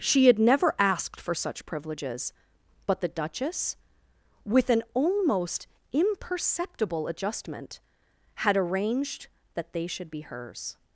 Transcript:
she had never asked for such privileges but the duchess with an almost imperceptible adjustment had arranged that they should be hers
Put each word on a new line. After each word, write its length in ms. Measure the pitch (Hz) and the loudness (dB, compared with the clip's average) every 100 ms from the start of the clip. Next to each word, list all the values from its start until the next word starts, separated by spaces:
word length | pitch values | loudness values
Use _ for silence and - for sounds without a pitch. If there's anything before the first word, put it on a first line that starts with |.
she 220 | - 277 | 2 6
had 140 | 262 214 | 8 8
never 340 | 220 277 359 - | 6 6 2 2
asked 420 | 196 185 - - | 0 0 -6 -10
for 140 | - | -6
such 320 | 170 156 - - | -4 -4 -8 -8
privileges 680 | 156 156 151 135 123 - _ _ _ _ _ - | -8 -6 -6 -6 -6 -8 _ _ _ _ _ -2
but 140 | 185 | 0
the 60 | 170 | 0
duchess 720 | - 156 - 277 - - - _ _ _ _ _ _ | -2 -6 -4 -4 -4 -6 -8 _ _ _ _ _ _
with 280 | 208 247 254 | 2 2 4
an 100 | 226 - | 0 2
almost 720 | 254 311 403 359 196 175 - - _ _ | 0 2 2 2 0 -2 -8 -12 _ _
imperceptible 1120 | 285 392 415 - - - - 339 - 196 160 151 | 0 0 -2 -6 -4 -4 -4 -6 -4 -4 -2 -4
adjustment 720 | 165 196 - - 120 131 - _ _ _ _ _ - | -4 -4 -4 -8 -10 -10 -16 _ _ _ _ _ -2
had 200 | 220 196 | 2 2
arranged 680 | 175 190 208 247 285 - - _ _ | 2 0 0 -2 -4 -8 -16 _ _
that 200 | - - | -10 -6
they 120 | 170 | -6
should 240 | 170 - 170 | -4 -6 -8
be 120 | 156 | -10
hers 540 | 156 123 120 - - - _ | -10 -10 -10 -12 -14 -14 _